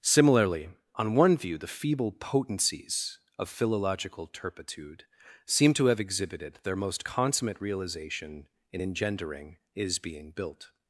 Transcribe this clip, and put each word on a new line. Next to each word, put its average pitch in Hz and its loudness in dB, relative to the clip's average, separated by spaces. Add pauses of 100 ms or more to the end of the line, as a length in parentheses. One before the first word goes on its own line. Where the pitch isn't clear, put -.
Similarly, 101 6 (260)
on 110 0
one 170 8
view, 82 -6
the - -8
feeble 135 -2
potencies - -4 (180)
of - -4
philological 98 -2
turpitude - -14 (400)
seem 147 6
to 139 4
have 120 4
exhibited 92 -6
their 95 -2
most 98 -4
consummate 127 -2
realization 80 -6 (240)
in 90 -6
engendering 87 -4 (180)
is 95 -2
being 78 -10
built. 82 -8 (200)